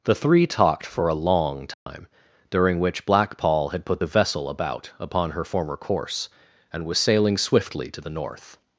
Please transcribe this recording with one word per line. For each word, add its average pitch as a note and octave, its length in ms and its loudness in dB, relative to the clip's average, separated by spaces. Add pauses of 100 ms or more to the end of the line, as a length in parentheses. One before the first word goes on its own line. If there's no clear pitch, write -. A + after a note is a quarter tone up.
The A2 120 4
three E3+ 320 4
talked E2+ 400 2
for F2 200 -2
a D#2+ 60 2
long D#2 540 0
time, - 400 -16 (420)
during F#2 300 2
which F2+ 260 -2
Black G2+ 320 2
Paul D#2 320 2
had E2 160 -6
put F2+ 160 -2
the F2 80 -2
vessel D#2 420 0
about C#2+ 480 -8
upon E2+ 340 -2
her E2 120 -6
former D#2+ 340 -4
course, - 540 -6 (420)
and E2 140 -6
was E2 140 -4
sailing G#2+ 400 2
swiftly - 540 0
to - 100 -12
the - 80 -12
north. - 480 -10 (220)